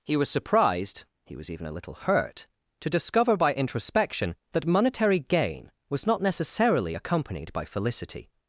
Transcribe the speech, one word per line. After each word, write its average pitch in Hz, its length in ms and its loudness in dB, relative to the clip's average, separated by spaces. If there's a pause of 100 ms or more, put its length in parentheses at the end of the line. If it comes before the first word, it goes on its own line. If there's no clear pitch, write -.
He 151 140 0
was 143 120 2
surprised, 110 760 0 (200)
he 69 100 -14
was 78 140 -8
even 82 160 -8
a 78 60 -8
little 80 220 -10
hurt, - 540 -2 (340)
to - 80 -4
discover 220 480 2
by 151 160 2
introspection 131 800 -2 (180)
that 151 120 0
monetary 202 540 2
gain 110 520 -2 (180)
was 143 180 -2
not 220 140 2
necessarily 170 760 0
accompanied 85 580 -4
by 78 140 -4
felicity. - 640 -6 (180)